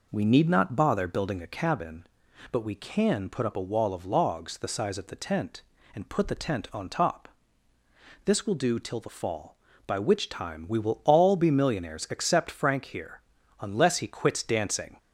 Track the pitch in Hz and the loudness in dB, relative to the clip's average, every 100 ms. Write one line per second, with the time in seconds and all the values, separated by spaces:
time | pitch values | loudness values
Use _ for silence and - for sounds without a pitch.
0 | _ 107 104 131 165 180 185 123 151 101 | _ 0 6 6 6 4 2 2 2 2
1 | 90 110 95 95 85 - 165 135 82 80 | 0 -2 -2 -4 -8 -4 -2 -2 -4 -12
2 | - _ _ - - 123 110 101 - - | -18 _ _ -20 -6 -4 -4 -8 -6 0
3 | 220 120 95 - 110 101 92 107 107 90 | 0 0 -4 -2 -2 -2 -2 0 0 -2
4 | 92 135 151 82 82 - 95 - 104 98 | 0 0 0 -2 -10 -10 -6 -4 -4 -4
5 | - 82 - 196 104 - _ _ _ - | -10 -14 -4 -4 -4 -12 _ _ _ -12
6 | - - 196 120 - 131 - 107 95 - | -6 -4 -2 -4 -4 -4 -4 -10 -8 0
7 | 170 - - _ _ _ _ _ _ _ | 0 -2 -18 _ _ _ _ _ _ _
8 | - - - 208 - 170 127 117 - 120 | -20 -6 0 0 0 0 0 0 -4 -8
9 | 107 - 101 78 78 _ _ _ - 98 | -8 -6 -6 -6 -12 _ _ _ -4 -2
10 | 117 214 - - 87 80 85 113 107 - | 2 2 0 -8 -8 -8 -4 -2 0 0
11 | - 156 185 190 165 139 139 101 82 80 | 4 6 6 6 4 4 2 0 -6 -10
12 | - 127 - 170 - - 143 135 - 98 | -10 -6 2 2 0 -2 0 0 -6 -12
13 | 80 - _ _ _ _ 101 104 170 - | -12 -18 _ _ _ _ -6 2 2 2
14 | 110 - 147 - - 113 101 - 80 - | -6 0 0 0 0 0 0 -4 -6 -16
15 | _ | _